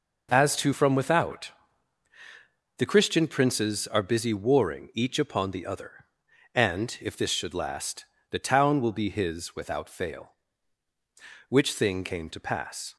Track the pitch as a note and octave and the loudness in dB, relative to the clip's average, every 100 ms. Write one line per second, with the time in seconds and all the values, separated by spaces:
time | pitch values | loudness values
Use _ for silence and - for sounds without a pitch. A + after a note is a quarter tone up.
0 | _ _ - B2 D3 - C#3+ C3 C#3+ C3+ | _ _ 2 4 6 2 0 4 4 4
1 | C3 E3 F#2 - - _ _ _ _ _ | 2 2 0 -6 -16 _ _ _ _ _
2 | _ - - - _ _ _ - B2 G#3 | _ -20 -20 -20 _ _ _ -4 4 4
3 | G3+ E3 D#3+ - B2+ - G#2+ G#2 - G#2+ | 4 0 0 2 2 2 -2 -4 -2 -2
4 | F#2+ A#2 A#2 G#2 G#2+ C#3 F#2 C#2 - A2+ | 0 0 0 -2 4 4 2 -4 -8 -2
5 | B2+ - C#3+ - F#2+ F#2 F2 G2 - - | -2 0 -2 -2 -2 -4 -8 -8 -10 -18
6 | _ _ _ _ _ - G#2+ F2 A#2 - | _ _ _ _ _ 0 2 0 -6 -6
7 | G#2+ - G2+ - F2 F2+ D2 C#2 - - | -8 -4 -4 -2 -4 -4 -4 -6 -8 -10
8 | - _ _ F#2 - C3 C#3+ D3 A#2 G#2 | -18 _ _ -8 2 4 4 4 0 -2
9 | G2+ G#2+ F2+ E2 D#2+ - D2+ D2+ D#2 - | -4 -2 -2 -4 -10 -10 -6 -6 -8 -8
10 | F2 C2 - _ _ _ _ _ _ _ | -8 -8 -18 _ _ _ _ _ _ _
11 | _ _ - - _ C3 C#3+ - G#2+ F#2 | _ _ -20 -20 _ 2 2 0 -2 -2
12 | F2+ F2+ D#2+ - - G2 - - - | -6 -8 -8 -12 -6 -6 -6 -10 -14